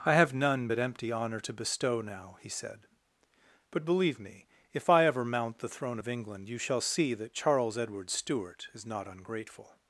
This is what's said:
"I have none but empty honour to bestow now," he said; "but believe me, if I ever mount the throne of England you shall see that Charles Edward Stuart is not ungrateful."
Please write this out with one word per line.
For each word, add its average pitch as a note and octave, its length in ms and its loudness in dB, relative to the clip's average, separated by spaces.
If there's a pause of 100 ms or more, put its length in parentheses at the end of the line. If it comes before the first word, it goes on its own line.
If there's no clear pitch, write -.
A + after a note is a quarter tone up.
"I D#3 100 6
have D#3 200 8
none C3 340 2
but A2+ 140 2
empty A#2+ 320 -2
honour A2+ 300 -2
to A#2+ 120 -8
bestow A#2 480 -2
now," F#2+ 400 -12
he A2 80 -16
said; G#2 380 -10 (840)
"but E3 120 -4
believe E3 360 2
me, G2 260 -16 (260)
if C#3+ 180 0
I E3 160 10
ever B2+ 180 2
mount A#2+ 340 -2
the A#2+ 100 -6
throne B2 300 -6
of G#2+ 100 -6
England G#2 420 -6
you A#2 100 -8
shall A#2+ 240 0
see C#3+ 320 2
that A2 180 -8
Charles B2 460 2
Edward G2+ 320 -6
Stuart G2 640 -4
is G#2+ 100 -14
not G#2 240 -6
ungrateful." G#2+ 680 -10 (140)